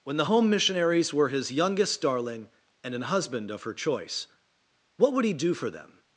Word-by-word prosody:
When 140 Hz, +2 st, -6 dB
the 155 Hz, -, +3 dB
home 225 Hz, +6 st, +4 dB
missionaries 170 Hz, -5 st, +3 dB
were 145 Hz, 0 st, +3 dB
his 130 Hz, -2 st, -3 dB
youngest 190 Hz, +7 st, +1 dB
darling 120 Hz, -4 st, -2 dB, 0.4 s
and 125 Hz, -1 st, -7 dB
an 120 Hz, -, -5 dB
husband 125 Hz, -, -3 dB
of 105 Hz, -, -10 dB
her -, -, -7 dB
choice, -, -, -4 dB, 0.7 s
what 250 Hz, +8 st, +4 dB
would 265 Hz, -2 st, +1 dB
he 215 Hz, -3 st, +1 dB
do 170 Hz, +4 st, 0 dB
for -, -, -5 dB
them -, -, -18 dB
160 Hz, 195 wpm, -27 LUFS, 125-195 Hz, 0.7 s, home